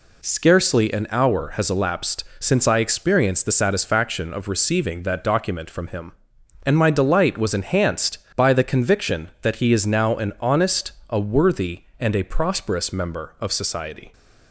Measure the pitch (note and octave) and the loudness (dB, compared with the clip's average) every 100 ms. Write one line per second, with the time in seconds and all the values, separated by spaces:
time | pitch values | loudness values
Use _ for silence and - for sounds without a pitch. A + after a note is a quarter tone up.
0 | _ - - - D#3+ F#3 F3+ B2 A2 G#2+ | _ -12 -8 2 4 4 4 2 2 0
1 | G#2+ A#2 C3 F#2+ D2 - G2+ F#2+ F#2 F2 | -4 0 2 0 -4 -6 -2 0 -2 -4
2 | - - - - - B2+ A#2+ A2+ A2+ - | -6 -8 -12 -10 -2 0 2 0 0 -2
3 | E3+ G3 G2+ F#2 - - G2+ G2 - A2+ | 0 2 2 -2 -4 0 0 -2 0 0
4 | A#2 - E2 G2+ G2 F#2 - F3 B2 E2+ | 0 -6 -6 -8 -6 -4 0 0 -2 -4
5 | F2+ F#2 G#2+ A2 - F2 D#2+ - F2 F2 | -4 -4 0 0 -2 -6 -8 -10 -8 -10
6 | E2 - _ _ - - - D#3 D#3+ C#3+ | -12 -20 _ _ -20 -6 0 4 4 4
7 | C3+ F3+ D#3+ - A2 G2+ F#2+ F#3+ F3+ E2+ | 4 4 2 0 -2 -2 0 0 2 0
8 | - - _ - C3+ B2+ B2+ C3 A#2+ G3+ | -6 -8 _ 2 4 4 4 0 2 0
9 | - E2+ D#2+ _ A2+ - A#2+ A#2 G2+ A2 | 0 -4 -6 _ -2 0 2 2 2 2
10 | A2 A#2 G#2 - A#2+ D3 F3+ - - - | 2 0 -4 -2 0 2 2 0 -6 -16
11 | - A2 G#2 A#2+ F3+ D#3+ F#2 E2+ - - | -4 -4 2 2 2 2 -4 -6 -16 -4
12 | A#2 G2+ F#2 - E3 F#3+ - F2 - F#2 | -2 0 0 2 2 -2 -4 -4 -2 -4
13 | F2 D#2+ D#2 _ G#2 - G2+ E2+ D#2 D#2 | -4 -6 -12 _ -6 -4 -6 -6 -8 -12
14 | - _ _ _ _ | -18 _ _ _ _